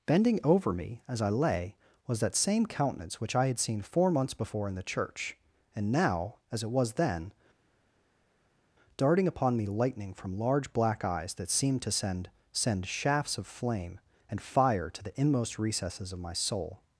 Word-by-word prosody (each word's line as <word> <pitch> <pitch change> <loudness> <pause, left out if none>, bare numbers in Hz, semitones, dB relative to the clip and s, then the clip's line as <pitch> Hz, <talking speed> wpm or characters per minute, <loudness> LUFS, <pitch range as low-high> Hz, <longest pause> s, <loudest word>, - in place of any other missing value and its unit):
Bending 205 +8 +5
over 170 - +5
me, 110 +7 -8
as 120 -2 -4
I 100 - +2
lay, 95 -2 0 0.3
was 120 -3 -1
that - - 0
same 215 +3 +5
countenance 130 - -3
which 110 +1 -3
I 125 +1 +5
had 125 -3 -1
seen 110 -3 +1
four 175 - +3
months 135 -5 +1
before 105 -2 -4
in 95 - -5
the 95 - -8
church, - - -4 0.4
and 105 0 -2
now, 145 - +1
as 115 -1 -3
it 110 - -5
was 125 -3 +2
then, 100 - -1 1.6
darting 170 +7 +5
upon 130 -6 +1
me 110 -2 -1
lightning 105 -2 -2
from 95 0 -8
large 135 +4 +1
black 110 -2 +1
eyes 90 +1 -2
that 100 - -8
seemed 135 -2 +3
to 110 - -3
send 95 -3 -1 0.2
send 100 -7 +1
shafts 145 +6 +1
of 100 - -8
flame 100 -7 -5 0.3
and - - -5
fire 130 -9 +3
to - - -12
the 105 -1 -10
inmost 135 -5 +2
recesses 95 -3 -3
of 90 - -10
my 85 -1 -9
soul! 85 - -2
115 Hz, 180 wpm, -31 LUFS, 100-135 Hz, 1.6 s, Bending